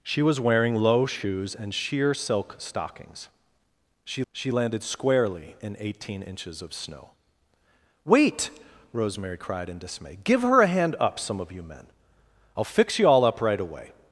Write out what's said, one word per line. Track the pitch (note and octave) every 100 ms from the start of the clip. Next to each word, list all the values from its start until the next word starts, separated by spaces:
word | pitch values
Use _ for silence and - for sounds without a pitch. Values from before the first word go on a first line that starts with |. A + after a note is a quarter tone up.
She | - -
was | D3+ C#3
wearing | A#2+ A2+ A#2
low | A2+ A2+ A#2+
shoes | C3 - G2+ F#2+ G2
and | - G#2
sheer | G2 - C#3+ C#3+
silk | C#3 - G#2+ - -
stockings. | - G2+ D#2+ - - - - _ _ _ _ _ _ _
She | - - C3
she | - C3+
landed | B2 A#2 A2+
squarely | - - C3 C3 A2 F2 D#2 -
in | G#2+ G2+
eighteen | G#2 G#2 - G2
inches | F#2+ F#2 F2+ D#2+
of | E2+
snow. | - - C#2+ - _ _ _ _ _ _ _ _ _
"Wait!" | D3+ B3 D4 - - - - - _
Rosemary | A#2 G#2+ F#2+ F#2+ F2
cried | - F#2 F2+
in | F2
dismay. | F2+ - C#2+ F#2+
"Give | - B3
her | B3 C4
a | G3
hand | F#3 E3+ D3
up, | A2+ -
some | - G2
of | F2
you | F#2
men. | E2 C#2 - _ _ _ _ _ _ -
I'll | A2
fix | - A#3 -
you | F#3
all | C3+
up | A#2+ -
right | A2+ G2+
away." | F2+ D2 - - _